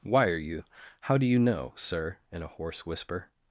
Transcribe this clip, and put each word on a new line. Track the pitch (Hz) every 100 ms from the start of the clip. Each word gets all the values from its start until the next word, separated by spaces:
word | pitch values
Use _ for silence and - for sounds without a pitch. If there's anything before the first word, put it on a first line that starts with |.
"Why, | 104 127 110
are | 82
you, | 76 80 - - - _
how | - 139
do | 127
you | 123
know, | 120 90 65
sir?" | - - 85 80 - _
in | 85
a | 82
hoarse | - 82 - 82
whisper. | 80 - 90 - _ _